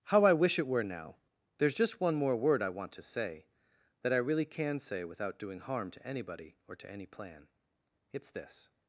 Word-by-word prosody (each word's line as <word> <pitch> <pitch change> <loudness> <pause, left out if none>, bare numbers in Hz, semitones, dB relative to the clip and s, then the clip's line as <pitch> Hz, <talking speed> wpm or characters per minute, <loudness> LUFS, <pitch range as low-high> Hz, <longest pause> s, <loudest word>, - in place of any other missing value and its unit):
How 205 +1 +7
I 195 - +10
wish 175 +1 +4
it 160 - +1
were 125 -2 +1
now! 85 -6 -9 0.4
"There's 145 -2 +3
just 230 -4 +1
one 170 -3 +2
more 135 -4 +2
word 150 +7 +3
I 95 - -1
want 95 0 -8
to - - -14
say, 80 -1 -6 0.6
that 125 +1 +1
I - - +5
really 155 +5 +2
can 145 -2 -3
say 110 -9 -6
without 90 +4 -7
doing 95 -3 -9
harm 115 -6 -5
to - - -18
anybody 90 -12 -8
or - - -12
to - - -15
any 100 -1 -12
plan. 80 -9 -15 0.6
It's - - -10
this. - - -13
125 Hz, 210 wpm, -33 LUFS, 95-150 Hz, 0.6 s, I